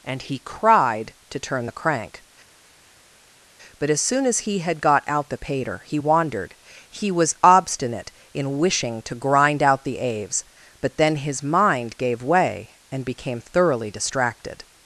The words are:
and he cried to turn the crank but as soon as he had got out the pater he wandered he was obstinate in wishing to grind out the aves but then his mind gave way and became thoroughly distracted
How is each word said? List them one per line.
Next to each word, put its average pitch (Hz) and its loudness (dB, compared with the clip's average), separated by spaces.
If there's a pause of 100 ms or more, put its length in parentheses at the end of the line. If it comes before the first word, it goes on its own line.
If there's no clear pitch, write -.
and 131 -8
he 135 -8
cried 131 2 (160)
to - -8
turn 123 -6
the 113 -8
crank 135 -4 (1600)
but 147 -2
as 147 2
soon 262 0
as 240 0
he 202 -4
had 165 -4
got 147 4
out 147 -2
the 127 -6
pater 123 -6
he 151 -4
wandered 147 0 (340)
he 208 -4
was 170 2
obstinate 170 4 (220)
in 139 -4
wishing 131 -2
to - -10
grind 139 2
out 139 4
the 127 -6
aves 107 -4 (380)
but 139 -4
then 156 2
his 139 -6
mind 147 0
gave 123 -2
way 123 0 (140)
and 135 -6
became 123 -6
thoroughly 135 0
distracted - -4 (220)